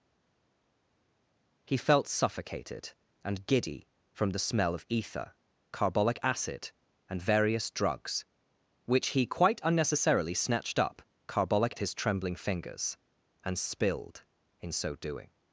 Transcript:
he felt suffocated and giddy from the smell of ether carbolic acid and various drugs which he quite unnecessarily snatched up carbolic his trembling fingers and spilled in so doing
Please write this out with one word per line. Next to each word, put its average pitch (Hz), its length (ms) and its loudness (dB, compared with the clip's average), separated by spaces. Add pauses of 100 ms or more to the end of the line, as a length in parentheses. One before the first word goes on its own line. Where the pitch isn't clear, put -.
(1700)
he 135 100 0
felt 143 320 4
suffocated - 840 -4 (320)
and 98 220 -4
giddy 82 400 0 (260)
from 101 180 0
the 92 80 -4
smell 92 360 0
of 82 140 -8
ether - 460 -4 (360)
carbolic 104 520 2
acid - 480 -2 (380)
and 90 140 -4
various 107 480 2
drugs - 540 -2 (600)
which 127 240 2
he 127 180 2
quite 196 360 2
unnecessarily 151 720 2
snatched - 440 0
up - 240 0 (240)
carbolic 104 520 2
his 98 140 -2
trembling 92 440 0
fingers 82 600 -4 (480)
and 92 140 -2
spilled - 680 -2 (360)
in 87 120 -6
so 76 220 -4
doing 71 360 -8 (220)